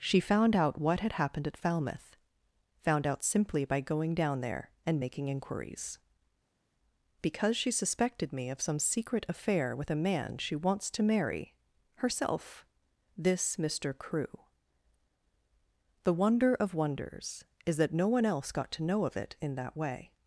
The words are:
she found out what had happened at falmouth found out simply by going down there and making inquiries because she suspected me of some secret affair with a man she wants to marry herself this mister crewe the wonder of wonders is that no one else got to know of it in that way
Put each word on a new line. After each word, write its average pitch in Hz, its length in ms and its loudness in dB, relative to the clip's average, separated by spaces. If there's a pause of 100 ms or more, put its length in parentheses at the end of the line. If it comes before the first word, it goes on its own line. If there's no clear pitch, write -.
she - 160 4
found 214 360 4
out 156 260 4
what 160 200 2
had 220 120 -2
happened 170 320 -2
at 151 100 -4
falmouth - 600 -2 (640)
found 151 260 2
out 143 160 0
simply 180 440 2
by 139 160 0
going 160 340 -2
down 147 260 0
there 117 300 -6 (120)
and 165 160 2
making 139 300 -2
inquiries - 720 -6 (1200)
because 208 340 0
she - 160 0
suspected - 640 -2
me 127 160 -4
of 135 140 -6
some 151 160 -2
secret - 500 -2
affair 143 480 0
with 147 140 -6
a 156 140 0
man 147 340 -2
she - 180 -4
wants 185 360 0
to 214 100 0
marry 196 520 0 (420)
herself - 680 -2 (500)
this 180 440 0
mister 151 340 -2
crewe - 540 -6 (1600)
the 180 120 2
wonder 233 400 4
of 190 180 0
wonders - 720 -4 (220)
is 165 100 2
that 151 160 4
no 175 160 2
one 240 160 4
else 160 280 0
got 143 200 -4
to 160 100 -6
know 185 220 0
of 127 140 -2
it - 200 -8
in 143 180 -4
that 127 200 -8
way 151 360 -6 (140)